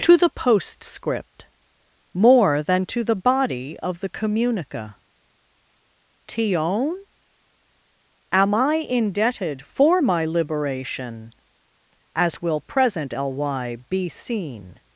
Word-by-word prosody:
To 345 0 +9
the 345 0 +4
postscript 225 - -1 0.7
more 205 - +6
than 185 +4 +1
to 240 - -2
the 225 0 +1
body 195 - 0
of 180 -1 -5
the 195 - -4
communica 210 - -3 1.3
tion 225 - -1 1.3
am 195 +2 +4
I 260 +8 +3
indebted 215 - -1
for 305 - +3
my 175 - +2
liberation, 135 -8 -4 0.8
as 170 -1 +1
will 160 -3 -1
present 215 - 0
ly 135 -3 -4
be 180 +9 -4
seen. 140 - -7
185 Hz, 95 wpm, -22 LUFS, 145-235 Hz, 1.3 s, To